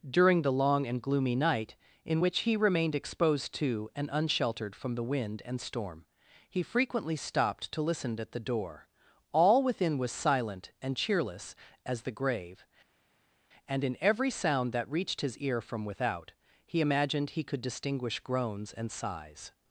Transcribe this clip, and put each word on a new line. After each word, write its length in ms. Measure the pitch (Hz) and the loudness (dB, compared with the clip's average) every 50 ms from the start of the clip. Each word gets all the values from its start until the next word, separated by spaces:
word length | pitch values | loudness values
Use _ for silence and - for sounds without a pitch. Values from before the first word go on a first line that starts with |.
| - 139 | -10 2
During 320 | 127 175 180 185 180 175 | 6 6 8 8 8 6
the 100 | 143 139 | 4 4
long 360 | 131 131 135 139 143 143 139 | 4 4 4 6 4 4 2
and 140 | 117 123 123 | 0 -2 -2
gloomy 340 | - 139 139 139 131 127 120 | 0 2 2 2 2 2 2
night, 400 | 127 147 165 139 113 110 - - _ _ _ _ _ _ | 4 4 2 2 2 -2 -6 -10 _ _ _ _ _ _
in 160 | - 160 160 | 0 2 2
which 200 | 180 180 - - | 2 2 0 0
he 140 | - 233 220 | 0 0 2
remained 400 | 214 214 202 180 170 165 160 147 | 4 4 4 4 4 2 0 0
exposed 580 | 143 - - - _ 170 160 151 135 - - - | -2 -4 -6 -2 _ 4 4 4 2 -2 -6 -4
to 340 | - 151 135 117 107 107 - _ | -2 0 0 0 0 -4 -6 _
and 140 | 139 147 139 139 | -6 -6 -2 0
unsheltered 640 | 151 156 156 - - 143 117 110 - 113 104 98 | 0 0 0 0 0 0 -2 -2 -4 -6 -8 -8
from 200 | - - 127 120 | -6 -6 -4 -4
the 80 | 120 117 | -2 -2
wind 380 | 120 143 139 117 104 107 107 - | -2 -2 -2 -2 -4 -6 -8 -6
and 140 | 123 127 123 | -6 -6 -6
storm, 460 | - - - 120 107 92 80 80 - _ _ _ _ _ - - _ _ | -6 -6 -6 -4 -4 -4 -8 -12 -18 _ _ _ _ _ -20 -20 _ _
he 140 | - 180 170 | -4 -4 -4
frequently 540 | - - 240 262 247 - 226 - 156 160 | 0 0 0 0 0 -2 -4 -2 -2 -4
stopped 540 | 147 - - - 151 120 107 98 - - - - | -4 -6 -2 0 2 2 2 0 -4 -10 -8 -4
to 80 | 160 | -2
listen 380 | 151 160 165 - - 123 113 107 | -2 -2 -2 -2 -2 -4 -4 -4
at 120 | 110 _ | -6 _
the 80 | - 123 | -8 -8
door. 480 | 110 - 123 113 98 85 78 - - _ _ _ _ _ _ _ _ _ - | -4 -2 -2 -2 -2 -6 -10 -14 -20 _ _ _ _ _ _ _ _ _ 2
All 280 | 156 170 190 226 269 | 4 6 8 6 6
within 360 | 262 254 233 - 185 165 151 | 4 2 0 0 0 0 2
was 140 | 135 127 120 | 0 -2 -2
silent 600 | - - - 160 139 131 120 107 98 92 - - _ _ | -4 0 2 2 2 2 0 -2 -6 -8 -12 -18 _ _
and 140 | - 135 135 | -6 -4 -4
cheerless 600 | - - - 208 180 135 101 87 98 - - - - - - - _ _ | -2 -2 0 0 0 0 -2 -6 -10 -12 -14 -16 -18 -20 -20 -20 _ _
as 180 | 131 127 113 - | -4 -4 -4 -4
the 80 | 131 | -8
grave, 540 | 110 - 131 135 123 101 87 87 92 - - _ _ _ _ _ _ _ _ _ _ _ _ _ _ _ _ _ - - _ - | -6 -2 -2 -2 -2 -2 -6 -10 -16 -20 -20 _ _ _ _ _ _ _ _ _ _ _ _ _ _ _ _ _ -20 -20 _ -4
and 160 | 135 135 135 | -2 0 0
in 120 | 131 127 - | 0 -2 2
every 280 | 160 196 220 214 262 269 | 2 2 2 4 0 -2
sound 440 | - - - 165 143 131 123 123 | -2 0 0 2 2 2 2 0
that 180 | 117 123 120 - | 0 -2 -2 -2
reached 300 | 139 165 190 - - - | -2 -4 -2 -4 -4 -4
his 180 | - 131 113 - | -4 -4 -4 -2
ear 220 | 139 139 123 120 | -2 -2 -2 -2
from 240 | - - 127 110 107 | -2 -4 -6 -6 -4
without, 480 | 104 98 - 131 117 95 87 - - _ _ _ _ _ _ _ | -6 -4 -2 -2 -2 -2 -4 -10 -16 _ _ _ _ _ _ _
he 160 | _ - 165 | _ -2 0
imagined 500 | 156 147 139 143 147 139 147 147 143 143 | 2 2 4 2 2 0 0 -2 -2 -2
he 120 | - 160 | -4 -6
could 180 | 143 - - 127 | -4 -4 -6 -4
distinguish 580 | 113 127 - - - 139 139 131 123 120 - - | -4 -6 -6 -4 -4 -4 -4 -2 -2 -4 -6 -6
groans 540 | _ - 127 127 127 113 104 101 107 - | _ -2 0 0 0 0 -2 -4 -8 -8
and 180 | - 113 117 113 | -8 -8 -6 -6
sighs. 640 | - - - 104 90 80 78 78 76 - - - _ _ _ _ | -6 -6 -6 -6 -6 -6 -10 -14 -16 -16 -18 -18 _ _ _ _